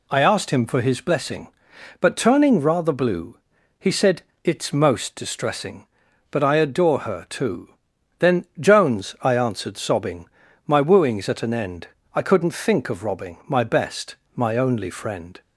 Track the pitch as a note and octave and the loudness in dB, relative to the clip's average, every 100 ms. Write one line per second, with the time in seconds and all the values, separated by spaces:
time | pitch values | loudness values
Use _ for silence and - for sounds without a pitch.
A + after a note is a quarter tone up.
0 | _ C#3 D3+ G3+ - C3+ A2+ C3+ B2+ B2+ | _ 2 4 2 0 -2 0 0 0 -2
1 | - D3+ - F#2+ - _ _ - - - | -2 -2 -2 -12 -12 _ _ -20 -20 -2
2 | F3+ - A3+ C#4+ D4 G3+ C#3+ E3+ D#3+ C3+ | 0 2 4 6 6 4 2 0 -2 -2
3 | B2+ F2 F2+ - _ _ _ _ F#3+ - | -2 -2 -8 -18 _ _ _ _ -2 2
4 | G3+ E3+ _ _ - D#3+ - C#3+ D3 A2 | 2 2 _ _ -4 -4 -4 2 4 2
5 | - - A#2 - A#2+ - G2 G2+ _ _ | -4 -10 -12 -6 -8 -8 -12 -14 _ _
6 | _ _ _ D3 C#3 D#3 D3+ B2 F3 C3 | _ _ _ -2 2 2 0 2 2 0
7 | A2+ F2 - - B2+ F2+ F#2 _ _ _ | -4 -10 -10 -6 -6 -6 -14 _ _ _
8 | _ _ E3+ F3+ - - D3+ G#3 E3 G#2+ | _ _ 2 2 -4 0 6 6 6 -2
9 | - - C3 B2 A#2+ F#2+ A2 G2 - A#2 | -6 -4 0 2 0 -4 -10 -10 -2 -2
10 | G2 F2 E2+ _ _ _ - D3 C#3+ G3 | -2 -10 -18 _ _ _ 0 2 6 4
11 | C#3+ G#2 F#2+ - A#2 A#2 G2 F2 - _ | 4 -2 -4 -4 -4 -4 -6 -10 -16 _
12 | _ - - G3 E3 - - F#3+ - G2 | _ -6 0 0 0 -4 -2 0 -2 -8
13 | G#2+ F#2 F#2 E2+ - C3+ A2+ D3+ G2+ - | -6 -8 -10 -16 -2 -2 0 -2 -2 -10
14 | - - _ - A#2 A#2 C3 A#2 F#2 - | -14 -18 _ -4 -2 0 0 -2 -6 -8
15 | A2+ F#2+ E2+ F2+ _ | -10 -10 -14 -20 _